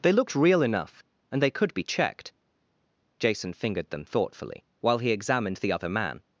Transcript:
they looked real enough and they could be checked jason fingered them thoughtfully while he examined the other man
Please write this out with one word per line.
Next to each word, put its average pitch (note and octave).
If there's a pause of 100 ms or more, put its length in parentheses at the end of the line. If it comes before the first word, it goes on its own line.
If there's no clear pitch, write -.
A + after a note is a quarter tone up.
they F3
looked A3
real E3
enough G#2+ (280)
and C3+
they C#3
could G#3
be F#2+
checked - (840)
jason G#2
fingered F2
them D2+
thoughtfully - (160)
while A#2+
he A#2
examined G#2
the G2
other E2+
man F#2 (200)